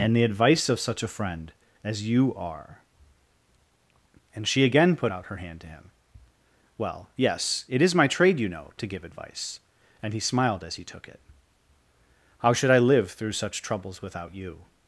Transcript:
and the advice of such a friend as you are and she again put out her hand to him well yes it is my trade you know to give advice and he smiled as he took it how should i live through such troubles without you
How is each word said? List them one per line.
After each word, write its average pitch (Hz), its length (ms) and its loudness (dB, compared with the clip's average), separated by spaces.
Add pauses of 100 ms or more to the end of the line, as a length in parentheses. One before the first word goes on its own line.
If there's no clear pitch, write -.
and 110 140 2
the 117 80 6
advice 117 440 4
of 120 120 2
such - 240 -6
a 113 40 -6
friend 82 460 -8 (300)
as 104 180 -6
you 120 320 2
are 82 480 -12 (1500)
and 107 140 -6
she 135 160 2
again 151 320 4
put 113 180 -2
out 92 140 -12
her 101 100 -10
hand 85 240 -12
to 85 80 -18
him 76 240 -20 (840)
well 87 400 -8
yes 104 500 -2
it 127 140 0
is 175 120 4
my 165 140 4
trade 175 320 4
you 110 80 -2
know 76 300 -10
to 110 100 -8
give 95 160 -10
advice - 560 -14 (420)
and 107 120 -6
he 110 80 -4
smiled 120 420 0
as 82 120 -12
he 90 100 -16
took - 240 -20
it - 100 -20 (1160)
how 120 160 4
should 131 180 2
i 127 80 8
live 120 320 4
through 107 220 -8
such - 280 -6
troubles 95 400 -8
without 87 320 -12
you 90 340 -12 (220)